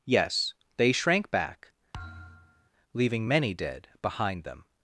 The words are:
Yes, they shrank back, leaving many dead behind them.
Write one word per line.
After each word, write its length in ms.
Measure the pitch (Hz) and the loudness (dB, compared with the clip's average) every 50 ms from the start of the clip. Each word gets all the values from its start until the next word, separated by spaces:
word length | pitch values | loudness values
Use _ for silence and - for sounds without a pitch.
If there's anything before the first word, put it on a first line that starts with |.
| _ | _
Yes, 500 | - 123 101 85 - - - - - - _ _ _ _ | 4 2 2 4 2 -2 -4 -4 -4 -8 _ _ _ _
they 140 | - 120 123 | 2 4 4
shrank 380 | 127 - - 170 175 202 202 - | 4 2 2 2 2 2 0 0
back, 440 | - 98 82 - - _ - - _ _ _ _ - - - - - - - - - - - _ _ _ _ _ _ _ _ _ | -2 -2 -2 -4 -8 _ -20 -20 _ _ _ _ -14 -12 -12 -12 -14 -16 -18 -18 -20 -20 -20 _ _ _ _ _ _ _ _ _
leaving 380 | - 120 123 120 117 113 110 113 | -2 0 0 2 2 0 0 2
many 240 | 135 160 147 107 | 2 2 2 0
dead 360 | 92 - 85 69 65 65 - _ _ _ | -2 -2 -4 -6 -6 -8 -16 _ _ _
behind 440 | - 101 - - 110 98 95 87 78 | -4 -4 -2 0 -2 -2 -2 -4 -8
them. 200 | 69 64 - - _ _ _ | -10 -14 -14 -18 _ _ _